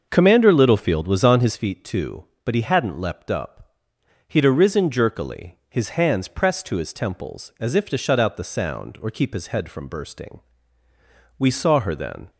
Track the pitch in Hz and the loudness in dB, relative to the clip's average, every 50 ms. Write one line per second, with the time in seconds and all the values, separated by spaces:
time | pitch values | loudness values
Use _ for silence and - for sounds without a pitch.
0 | _ _ - 180 175 190 220 240 226 214 180 143 131 123 110 98 - - 82 78 | _ _ 2 4 6 6 6 6 6 6 6 6 6 6 4 2 2 0 -2 0
1 | 80 90 98 92 - 123 123 123 123 113 - - - 101 92 _ _ - - 98 | 0 -2 0 2 4 4 4 4 2 0 -2 -2 -6 -6 -6 _ _ -6 -4 -4
2 | 78 60 50 - - _ _ _ _ 127 113 120 110 - 185 180 131 98 73 80 | -4 -4 -8 -14 -18 _ _ _ _ -2 -2 -2 0 2 0 0 0 -2 -6 -4
3 | 90 87 82 _ _ - 101 73 - - _ - - _ _ _ _ _ _ _ | -6 -6 -6 _ _ -6 -4 -4 -4 -10 _ -20 -20 _ _ _ _ _ _ _
4 | _ _ _ _ _ _ - 156 139 139 131 143 185 202 - 214 185 160 120 127 | _ _ _ _ _ _ 0 4 4 4 6 6 4 4 4 2 0 2 2 2
5 | 117 110 - - 76 65 55 - - 85 - _ _ _ - 127 107 - - - | 2 2 0 -4 -8 -8 -10 -12 -14 -18 -20 _ _ _ -4 -4 -4 -4 -2 0
6 | 170 160 117 92 92 - _ - - 185 180 - - - 110 90 80 - - - | 0 0 0 -2 -4 -8 _ -2 -2 -2 -2 -4 -8 -6 -4 -4 -4 -6 -6 -6
7 | 127 101 90 _ 80 - 50 - - - _ _ 117 117 135 202 202 - 143 127 | -6 -6 -6 _ -12 -14 -12 -16 -18 -20 _ _ -6 -2 -2 -2 -2 -2 -6 -4
8 | - - 135 120 113 104 - - 90 - - 120 95 80 65 53 50 58 - - | 0 0 2 2 2 0 -2 -6 -12 -8 -6 -4 -4 -4 -6 -8 -10 -12 -14 -8
9 | - 110 - - - - - 92 - - - 110 87 - - - 71 67 78 78 | -10 -10 -2 -2 -4 -2 -2 -8 -8 -6 -6 -6 -6 -6 -12 -12 -10 -8 -10 -10
10 | 73 - - - 76 - - - _ _ _ _ _ _ _ _ _ _ _ _ | -10 -12 -12 -14 -14 -14 -16 -20 _ _ _ _ _ _ _ _ _ _ _ _
11 | _ _ _ _ _ _ _ _ 135 131 127 - - 170 151 139 98 92 78 69 | _ _ _ _ _ _ _ _ 0 0 0 0 2 2 2 2 2 -2 -4 -4
12 | 71 55 50 50 - - _ | -6 -8 -10 -12 -16 -18 _